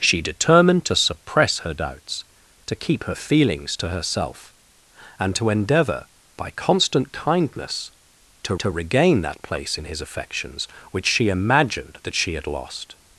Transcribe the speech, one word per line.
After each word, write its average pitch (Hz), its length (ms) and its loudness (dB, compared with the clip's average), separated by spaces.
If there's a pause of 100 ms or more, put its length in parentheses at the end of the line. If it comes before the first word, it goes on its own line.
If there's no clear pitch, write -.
She - 200 2
determined 170 640 4
to - 100 0
suppress - 640 0
her 82 160 -4
doubts, 71 500 -8 (400)
to - 100 -4
keep - 280 -2
her 90 120 -6
feelings 101 640 0
to 90 120 -4
herself, 85 600 -4 (680)
and 95 160 0
to 113 140 0
endeavour, 104 560 2 (300)
by - 140 -8
constant - 640 0
kindness, - 800 -4 (520)
to 98 160 -2
to 104 120 -2
regain 98 540 2
that 73 200 -8
place - 340 -6
in 78 80 -10
his 78 160 -10
affections - 680 -10 (240)
which 92 120 -4
she - 240 2
imagined 101 760 2
that - 100 -8
she 82 200 -2
had 76 120 -6
lost. - 480 -8 (240)